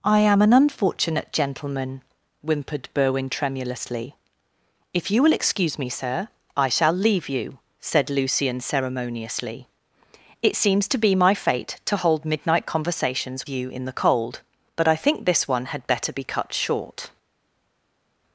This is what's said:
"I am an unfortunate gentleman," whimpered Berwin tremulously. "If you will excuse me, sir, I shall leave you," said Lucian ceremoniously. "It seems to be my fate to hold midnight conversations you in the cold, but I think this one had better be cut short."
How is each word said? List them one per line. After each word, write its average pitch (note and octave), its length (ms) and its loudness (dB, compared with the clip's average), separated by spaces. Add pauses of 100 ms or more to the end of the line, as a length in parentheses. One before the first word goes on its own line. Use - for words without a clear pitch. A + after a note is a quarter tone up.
"I G#3+ 180 4
am G#3 200 6
an G#3 100 6
unfortunate G3+ 800 2
gentleman," C3+ 680 -4 (400)
whimpered D3 540 -4
Berwin C3+ 340 2
tremulously. B2+ 880 -4 (800)
"If - 160 -2
you A3 100 2
will D#4 120 4
excuse - 440 -2
me, B2+ 120 -6
sir, C3 380 -4 (300)
I C3+ 120 2
shall D#3+ 220 2
leave F#3+ 380 0
you," B2+ 300 -4 (200)
said C3+ 300 0
Lucian C3+ 520 0
ceremoniously. B2 1040 -6 (760)
"It - 140 2
seems G3+ 320 2
to - 100 -2
be G#3 160 4
my F#3 220 4
fate - 500 -2
to G3+ 120 -2
hold D#3+ 280 2
midnight D#3 400 0
conversations C3+ 840 -4
you B2+ 220 -4
in B2+ 140 -6
the B2+ 80 -6
cold, B2 500 0 (320)
but D#3+ 140 4
I D#3+ 80 6
think C#4+ 280 0
this F3+ 220 2
one B2+ 200 -2
had C3 200 -8
better - 260 -2
be C3+ 120 -6
cut - 280 -4
short." - 600 -4 (1200)